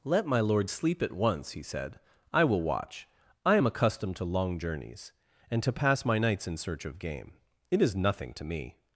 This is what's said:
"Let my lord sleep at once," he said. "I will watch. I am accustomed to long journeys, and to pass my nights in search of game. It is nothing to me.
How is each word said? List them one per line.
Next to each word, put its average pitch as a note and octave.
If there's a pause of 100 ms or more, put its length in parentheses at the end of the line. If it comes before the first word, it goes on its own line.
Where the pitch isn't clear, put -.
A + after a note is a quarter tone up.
"Let F3+
my C3
lord G#2+
sleep E3
at -
once," F2+
he D2+
said. C#2+ (320)
"I E3
will G2+
watch. C2+ (400)
I G3+
am F3+
accustomed G#2+
to F#2+
long F2+
journeys, D2+ (380)
and A#2
to A#2+
pass C#3
my A2+
nights A2
in E2
search D#2+
of D#2+
game. D#2 (380)
It G3
is A#2+
nothing F#2
to D2+
me. D2+ (180)